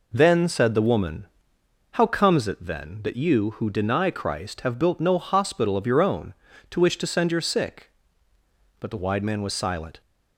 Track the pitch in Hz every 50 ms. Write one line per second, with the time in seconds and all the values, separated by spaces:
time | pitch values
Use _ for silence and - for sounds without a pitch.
0 | _ _ - 117 147 170 175 170 175 170 - - 127 117 110 110 110 117 120 107
1 | 95 82 80 101 101 _ _ _ _ _ _ _ _ _ _ _ _ _ - -
2 | 233 220 - - 202 196 175 151 104 98 82 _ 87 87 80 73 71 78 90 110
3 | 104 107 - 120 147 180 147 110 101 110 104 - 117 107 101 110 104 104 123 156
4 | 190 180 - - - 87 76 76 87 101 - - - 131 120 120 156 180 165 -
5 | 160 180 185 175 - - - 196 202 - - - 117 101 95 98 101 117 123 143
6 | 185 190 117 78 - 90 - _ _ _ - - _ _ - 175 175 175 - -
7 | - 165 - 180 170 170 170 165 156 - - 226 143 - - - - _ _ _
8 | _ _ _ _ _ _ _ _ _ _ _ _ _ _ _ _ - 107 - 107
9 | 90 92 98 101 101 107 107 104 101 98 - - - 95 90 82 80 80 - -
10 | _ _ _ _ _ _ _